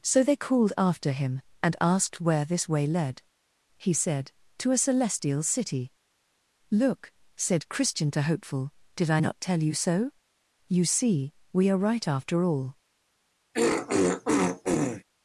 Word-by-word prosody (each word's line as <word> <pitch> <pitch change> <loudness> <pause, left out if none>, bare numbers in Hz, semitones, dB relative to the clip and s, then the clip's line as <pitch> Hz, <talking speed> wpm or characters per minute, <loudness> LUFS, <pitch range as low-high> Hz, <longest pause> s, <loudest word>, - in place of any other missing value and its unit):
So 260 - +5
they 290 +2 +4
called 245 -7 +2
after 175 -5 +1
him, 135 -1 -3 0.2
and 170 -1 +2
asked 185 +2 +2
where 160 -3 +1
this 175 +2 -1
way 150 -2 +1
led. 155 -5 -2 0.6
He 180 - 0
said, 140 -4 0 0.3
"To 255 - 0
a 260 - +3
Celestial 220 - +2
City." 150 - -1 0.8
"Look," 235 +5 0 0.2
said 170 -7 0
Christian 230 - 0
to 150 - 0
Hopeful, 145 -3 -3 0.2
"did 175 -3 0
I 155 0 +4
not 155 - -1
tell 180 -4 -1
you 155 0 +1
so? 185 - 0 0.6
You 180 -1 +3
see, 160 - +2 0.2
we 185 +1 +4
are 195 - +3
right 215 +2 0
after 155 +4 -1
all." 140 -6 -2
170 Hz, 140 wpm, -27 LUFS, 145-195 Hz, 0.8 s, So